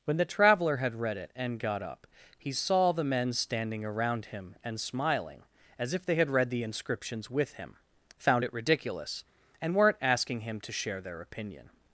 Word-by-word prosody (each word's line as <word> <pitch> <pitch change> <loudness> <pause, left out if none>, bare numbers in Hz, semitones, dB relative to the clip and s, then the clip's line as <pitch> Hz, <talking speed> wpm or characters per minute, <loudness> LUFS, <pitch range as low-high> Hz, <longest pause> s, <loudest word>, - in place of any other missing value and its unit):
When 150 +1 0
the 175 - +3
Traveler 180 -5 +6
had 125 -2 -2
read 115 -3 -3
it 90 - -11
and 125 -2 -4
got 105 -3 -2
up, - - -11 0.3
he 140 - -7
saw 185 +7 +4
the 165 -1 -2
men 125 -3 0
standing 115 -3 -2
around 115 +1 -2
him 100 -2 -12
and 110 -2 -5
smiling, 140 +7 -2 0.3
as 120 +1 -3
if 185 0 -3
they 175 -2 +2
had 165 -2 +4
read 130 -2 +3
the 120 -1 -2
inscriptions 115 0 -6
with 140 +2 -1
him, - - -13 0.4
found 125 0 +4
it 125 - -4
ridiculous, 130 +5 -1 0.4
and 165 +3 -2
weren't 210 0 +6
asking 125 -2 +2
him 110 -1 -7
to - - -10
share 95 -1 -3
their 90 -3 -10
opinion. 100 +3 -12
125 Hz, 190 wpm, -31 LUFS, 110-150 Hz, 0.4 s, Traveler